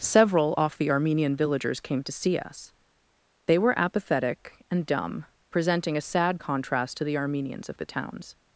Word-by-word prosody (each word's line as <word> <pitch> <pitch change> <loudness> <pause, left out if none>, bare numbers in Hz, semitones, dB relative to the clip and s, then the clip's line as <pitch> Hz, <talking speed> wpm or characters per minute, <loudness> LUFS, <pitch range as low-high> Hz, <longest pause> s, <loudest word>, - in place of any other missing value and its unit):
Several 180 -9 +6
off 155 -1 +1
the 150 -2 0
Armenian 150 0 +2
villagers 140 -3 0
came 135 -2 -3
to 135 - -6
see 180 +2 0
us. - - -12 0.7
They 165 +1 +6
were 245 +5 +4
apathetic 175 - -1
and 175 -3 -1
dumb, 145 +1 -3 0.2
presenting 170 -2 +1
a - - +1
sad 175 +3 +1
contrast 135 -4 -3
to 155 - -2
the 150 0 -1
Armenians 140 -2 -4
of - - -11
the - - -7
towns. - - -8
150 Hz, 170 wpm, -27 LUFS, 140-175 Hz, 0.7 s, Several